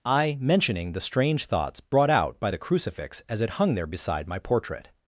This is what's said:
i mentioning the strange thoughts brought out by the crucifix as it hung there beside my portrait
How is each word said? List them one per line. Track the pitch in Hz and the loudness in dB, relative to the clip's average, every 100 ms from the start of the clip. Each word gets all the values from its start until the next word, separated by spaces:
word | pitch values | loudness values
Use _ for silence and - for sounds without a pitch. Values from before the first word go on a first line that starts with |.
i | 123 139 151 143 | 2 2 2 0
mentioning | 131 196 156 90 87 | 2 4 4 -2 -4
the | 87 | -4
strange | - 127 139 151 | -2 0 2 0
thoughts | - 90 71 - | 0 -2 -2 -8
brought | _ 135 143 | _ 2 4
out | 151 73 - | 4 2 -2
by | 104 | -4
the | 95 | -4
crucifix | - 175 - 82 73 - - | -2 -2 -2 -8 -10 -10 -8
as | 110 | -4
it | 113 - | -4 0
hung | 196 101 | 0 0
there | 80 | -2
beside | 85 - 78 80 | -2 -2 -2 -4
my | 90 | -8
portrait | - 120 - 69 - _ _ | 0 -2 0 -12 -14 _ _